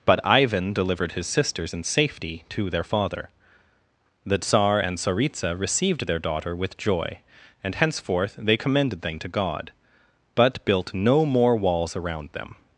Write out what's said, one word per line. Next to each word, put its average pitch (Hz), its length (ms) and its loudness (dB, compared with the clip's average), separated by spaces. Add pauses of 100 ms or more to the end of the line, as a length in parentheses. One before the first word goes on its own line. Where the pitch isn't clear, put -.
But 92 180 6
Ivan 104 500 2
delivered 92 400 0
his 87 140 -6
sisters - 460 -2
in 85 100 -8
safety 82 680 -2
to 101 200 -4
their 85 140 -2
father. - 460 -2 (960)
The 98 120 2
Tsar 104 420 4
and 90 200 -2
Tsaritsa 92 600 -2
received 123 500 -2
their 85 120 -2
daughter 80 360 -4
with 92 220 -4
joy 87 420 -2 (440)
and 98 120 -4
henceforth 101 600 -2
they 110 200 2
commended 135 440 0
them 80 180 -6
to - 80 -10
God, 87 440 -4 (640)
but 127 300 2
built 95 280 0
no 120 320 4
more 123 300 4
walls 87 400 0
around 82 380 -6
them. - 220 -10 (220)